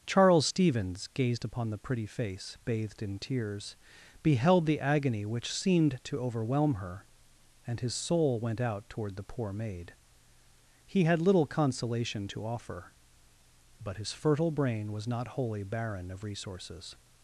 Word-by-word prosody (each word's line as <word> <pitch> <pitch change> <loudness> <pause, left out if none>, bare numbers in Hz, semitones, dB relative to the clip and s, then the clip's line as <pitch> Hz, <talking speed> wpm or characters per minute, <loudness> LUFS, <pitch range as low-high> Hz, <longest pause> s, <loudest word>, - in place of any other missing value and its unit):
Charles 185 -7 +8
Stevens 115 - +2
gazed 120 -3 0
upon 120 -1 -4
the 105 - -5
pretty 115 +1 -4
face 100 -3 -7
bathed 110 -3 -4
in 100 -2 -6
tears, 105 -5 -5 0.5
beheld 160 +4 +6
the 155 -2 +2
agony 135 -6 +1
which 115 +2 -4
seemed 160 -9 +3
to 145 -1 -4
overwhelm 125 +5 +1
her, 95 -1 -10 0.6
and 120 -2 -5
his 120 -2 -3
soul 155 -9 +2
went 115 -1 -3
out 115 -3 -3
toward 105 -4 -7
the 105 - -10
poor 105 0 -7
maid. 100 -5 -8 0.9
He 190 -3 +3
had 170 0 +4
little 180 -3 +6
consolation 120 -6 -1
to 100 - -8
offer; 115 0 -8 0.9
but 105 -1 -9
his 105 -2 -5
fertile 160 +2 +2
brain 120 -8 -1
was 105 +1 -7
not 120 -2 -4
wholly 110 -6 -3
barren 100 -4 -6
of 95 +3 -13
resources. 100 -2 -10
120 Hz, 150 wpm, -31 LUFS, 105-145 Hz, 0.9 s, Charles